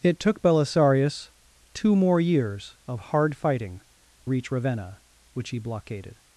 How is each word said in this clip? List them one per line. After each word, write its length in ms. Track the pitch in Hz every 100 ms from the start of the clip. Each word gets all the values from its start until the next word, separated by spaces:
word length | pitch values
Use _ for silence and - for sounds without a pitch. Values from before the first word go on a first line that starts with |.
It 160 | 175 170
took 220 | 208 214
Belisarius 880 | 180 160 143 170 143 135 143 - - _ _ _ _
two 200 | - 214
more 240 | 196 185 175
years 560 | 170 160 110 101 - _ -
of 120 | 123
hard 380 | - 151 156 139
fighting 440 | 156 131 104 92 _ _ _ _
reach 260 | 127 131 -
Ravenna, 500 | 131 127 117 90 98 _ _ _
which 160 | 123 120
he 80 | 123
blockaded. 580 | 113 110 - 104 98 107 _